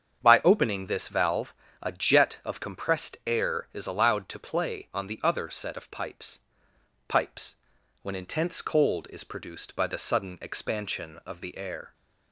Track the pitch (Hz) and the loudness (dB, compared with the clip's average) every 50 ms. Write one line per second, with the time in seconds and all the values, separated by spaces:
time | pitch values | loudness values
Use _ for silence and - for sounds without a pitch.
0 | _ _ _ _ - 117 117 117 - 123 123 107 139 113 101 95 95 92 101 92 | _ _ _ _ 8 8 8 10 8 6 6 6 4 0 0 -4 -2 -2 -2 -2
1 | - - 101 95 90 85 87 101 127 - - _ _ - _ _ - - 92 - | -2 -2 2 2 2 4 2 0 -2 -6 -12 _ _ -20 _ _ -8 -8 -4 -2
2 | - - 143 147 135 - - - _ 113 104 - - 104 95 - - - 165 151 | 2 4 6 6 6 4 0 -8 _ -6 -6 -4 -6 -8 -8 -6 0 0 0 0
3 | - - - - _ 117 120 113 101 87 82 85 - _ - 101 95 98 92 98 | 0 -8 -8 -8 _ -2 0 0 0 0 -2 -4 -6 _ -10 -6 -6 -4 0 2
4 | 110 120 110 104 101 - - 104 - - - 170 190 127 92 80 - _ - 101 | 2 4 2 0 -2 -8 -14 -14 -10 -2 -2 0 0 0 -4 -6 -8 _ -6 -6
5 | 98 95 113 - - 165 170 - 85 80 - - - 92 82 - - _ - - | -4 -4 -6 0 0 0 0 0 -4 -4 -6 -6 -6 -6 -6 -8 -12 _ -8 -6
6 | 98 80 - _ - - - - _ _ _ _ _ _ _ _ _ _ _ _ | -6 -6 -6 _ -10 -10 -10 -12 _ _ _ _ _ _ _ _ _ _ _ _
7 | _ _ - 123 - - _ - - - - _ _ _ _ _ _ _ _ _ | _ _ 2 2 2 2 _ -8 -8 -8 -10 _ _ _ _ _ _ _ _ _
8 | _ 98 98 92 92 - - 156 165 175 - - - - - 156 147 117 92 85 | _ -6 -6 -6 -8 -4 -2 -2 0 0 -2 -4 -4 0 2 4 4 4 2 -2
9 | - - - 85 - - - 98 - 90 82 - - - - - 92 90 92 85 | -6 -8 -10 -10 -10 -8 -8 -10 -8 -10 -10 -10 -10 -8 -2 -2 -2 -2 0 -2
10 | - - 127 113 98 92 90 - - 95 - - - - 110 107 107 101 - - | 0 2 2 0 0 -2 -10 -10 -10 -4 -4 -4 -2 -2 -4 -2 -2 -4 -6 -6
11 | 85 80 78 80 _ - 90 90 90 87 - 90 98 92 87 78 82 - _ _ | -6 -12 -14 -14 _ -12 -10 -8 -8 -10 -8 -8 -6 -6 -6 -8 -10 -14 _ _
12 | _ _ _ _ _ _ | _ _ _ _ _ _